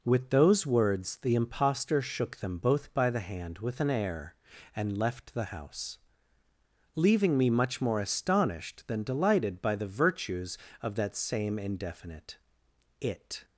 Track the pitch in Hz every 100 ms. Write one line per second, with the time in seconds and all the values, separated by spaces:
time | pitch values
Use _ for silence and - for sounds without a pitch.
0 | 120 127 127 135 165 202 147 120 107 95
1 | 92 - 127 117 117 - 139 131 - 151
2 | 131 - 73 - 95 90 123 143 - -
3 | 123 117 90 92 85 87 117 131 143 127
4 | 101 80 73 _ _ - - - 104 101
5 | 117 - - 120 107 87 73 - - -
6 | _ _ _ _ _ _ _ _ _ -
7 | 180 220 196 139 127 117 127 - 123 107
8 | 101 - - 196 151 82 - - - 110
9 | 107 131 190 202 104 92 110 104 101 101
10 | 165 180 - 90 90 - - - 117 104
11 | 101 - - 113 104 107 98 95 92 -
12 | 87 78 - - _ _ _ _ _ _
13 | 123 92 _ - -